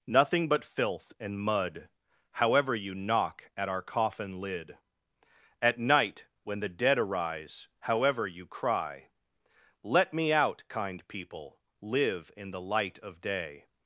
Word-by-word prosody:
Nothing 165 +4 +5
but 150 0 +2
filth - - -3
and 100 0 -6
mud, 100 -3 -1 0.4
however 135 -4 +4
you 100 -3 -6
knock 100 +4 -1
at 100 0 -2
our 95 0 -2
coffin 100 -4 -2
lid 95 -5 -7 0.8
at 120 0 +5
night, 145 +5 +4 0.2
when 105 0 -5
the 105 0 -3
dead 125 +10 +4
arise, 80 -6 -3
however 120 +2 +2
you 90 -1 -9
cry:' - - -3 0.7
Let 180 -2 +4
me 160 -1 +2
out, 150 -3 +3
kind 100 -6 -6
people, - - -11 0.2
live 105 - 0
in 100 -2 -11
the 90 - -7
light 100 0 -1
of 85 -2 -14
day 90 -7 -4
100 Hz, 140 wpm, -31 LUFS, 95-125 Hz, 0.8 s, Nothing